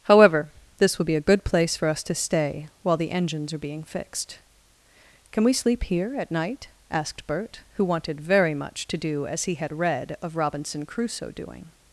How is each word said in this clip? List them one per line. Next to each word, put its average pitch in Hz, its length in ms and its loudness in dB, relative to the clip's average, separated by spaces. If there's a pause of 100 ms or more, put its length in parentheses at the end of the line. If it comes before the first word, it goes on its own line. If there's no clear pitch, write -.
However, 170 480 8 (280)
this 196 180 4
will 170 80 0
be 160 100 0
a 151 60 2
good 196 220 4
place 170 340 2
for 160 140 0
us 151 160 -2
to 170 100 -2
stay 151 540 -2 (140)
while 170 140 2
the 160 140 -2
engines 160 420 -2
are 156 60 -8
being 151 240 -8
fixed." - 560 -10 (920)
"Can 214 100 0
we 254 100 4
sleep 240 300 0
here 190 340 -4
at 196 140 -6
night?" 170 380 -6 (200)
asked - 380 -6
Bert, 175 360 -8 (100)
who 208 100 -2
wanted 165 380 -2
very 170 340 2
much 143 320 -8
to 180 100 -6
do 151 300 -4
as 165 160 -6
he 180 120 -2
had 151 220 -6
read 160 460 -2
of 165 140 -8
Robinson 147 480 -4
Crusoe - 480 -6
doing. 165 400 -14 (200)